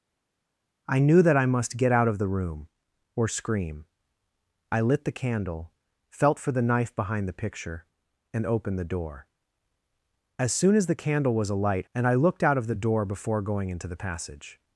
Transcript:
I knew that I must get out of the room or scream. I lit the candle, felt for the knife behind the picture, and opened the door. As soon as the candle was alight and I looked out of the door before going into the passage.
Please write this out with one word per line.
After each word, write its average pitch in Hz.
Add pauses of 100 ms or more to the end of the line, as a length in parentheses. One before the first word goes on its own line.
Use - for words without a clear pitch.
(880)
I 135
knew 156
that 160
I 131
must 123
get 123
out 120
of 101
the 101
room 87 (480)
or 113
scream. 82 (840)
I 113
lit 127
the -
candle, 90 (380)
felt 147
for -
the 127
knife 120
behind 104
the -
picture, 85 (460)
and 110
opened 104
the 90
door. 82 (1120)
As 127
soon 196
as 202
the 123
candle 147
was 107
alight 98
and 123
I 127
looked 165
out 143
of 113
the 113
door 110
before 104
going 98
into 87
the 87
passage. 82 (180)